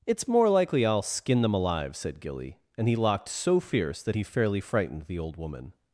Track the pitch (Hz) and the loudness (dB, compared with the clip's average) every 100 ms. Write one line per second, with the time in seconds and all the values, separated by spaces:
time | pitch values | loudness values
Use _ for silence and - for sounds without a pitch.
0 | - 226 - 233 226 196 180 143 110 107 | -2 -2 2 4 6 4 4 2 4 2
1 | - - - 123 113 101 90 82 71 71 | -2 -6 2 4 4 2 0 0 -4 -6
2 | 82 - 71 67 65 - _ - 117 117 | -8 -8 -10 -8 -10 -14 _ -2 0 2
3 | 110 101 - - - 180 - 127 78 - | 2 0 -4 -4 2 2 2 -2 0 -4
4 | - 107 101 127 107 101 - 117 82 76 | -4 -4 -2 0 0 0 0 -2 -2 -6
5 | 76 87 80 80 80 65 64 _ _ | -8 -6 -6 -8 -10 -10 -14 _ _